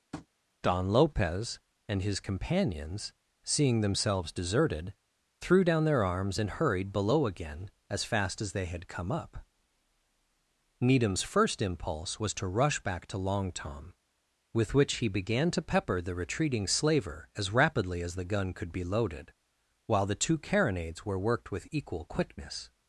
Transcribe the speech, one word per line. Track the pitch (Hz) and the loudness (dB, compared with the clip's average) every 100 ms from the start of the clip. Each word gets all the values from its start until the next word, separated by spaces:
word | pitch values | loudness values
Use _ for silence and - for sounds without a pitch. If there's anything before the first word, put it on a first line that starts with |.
| _ - - _ _ _ | _ -16 -16 _ _ _
Don | - 90 92 | 2 2 4
Lopez | 110 160 - 87 90 117 - _ _ - | 6 6 4 0 0 -6 -10 _ _ -4
and | 98 | -2
his | 101 95 | 0 -4
companions, | - 92 - 175 170 76 78 98 - _ _ _ | -4 -4 0 2 2 -2 -6 -8 -10 _ _ _
seeing | - - 143 113 | -4 2 4 6
themselves | 104 98 113 95 82 | 4 2 2 0 -2
deserted, | - 87 113 160 80 92 - _ _ _ _ | -4 0 2 2 0 -6 -12 _ _ _ _
threw | - 185 | 4 6
down | 175 165 156 | 6 4 4
their | 143 | 4
arms | 95 90 98 95 | 4 2 -2 -2
and | 104 | -4
hurried | - 160 92 98 | 0 0 0 0
below | 104 101 151 123 | 0 2 2 2
again | 87 82 76 98 _ _ | -4 -10 -10 -12 _ _
as | 104 | -6
fast | - 110 98 - | -2 0 -2 -4
as | 104 | -4
they | 101 90 | -4 -4
had | 87 85 | -6 -8
come | - 90 | -6 -4
up. | 156 - - - _ _ _ _ _ _ _ _ _ _ _ _ _ | -4 -6 -14 -16 _ _ _ _ _ _ _ _ _ _ _ _ _
Needham's | 123 131 110 92 | 4 6 4 0
first | - 196 220 - | 0 2 2 0
impulse | 101 85 - 78 95 - | -4 -4 -6 -6 -6 -4
was | 107 | -4
to | - 95 | -2 -2
rush | 98 147 - | 0 0 0
back | - 87 - | -4 -6 -6
to | 98 | -4
Long | 95 101 95 | -2 0 -2
Tom, | - 76 73 82 - _ _ _ _ _ | -6 -10 -12 -16 -20 _ _ _ _ _
with | 113 110 | -2 2
which | 135 139 - | 2 2 0
he | 113 | -2
began | 98 92 117 170 | -2 -2 0 2
to | 180 | 0
pepper | - 185 - 90 | 0 0 0 -2
the | 87 | -2
retreating | 87 87 - 156 120 95 | -6 -6 -2 0 0 0
slaver | - 151 156 85 73 - - | 0 2 2 0 -12 -12 -6
as | 95 | 0
rapidly | 113 156 127 92 87 | 4 4 2 -2 -4
as | 87 | -4
the | 85 | -6
gun | 90 104 92 | -2 -2 -2
could | 85 85 | -4 -6
be | 87 | -6
loaded, | 87 104 107 71 - _ _ _ _ _ - | -2 -2 -2 -6 -14 _ _ _ _ _ 0
while | 104 98 | 2 2
the | |
two | 202 - 160 | 0 0 0
carronades | - 202 156 90 82 82 | 2 2 2 0 -4 -8
were | 107 95 | -4 -2
worked | 104 117 - | 0 -2 -2
with | 95 - | -8 -4
equal | 73 - 85 | -6 -4 -8
quickness. | - - 170 - 73 - - _ | -4 -4 -4 -6 -12 -12 -14 _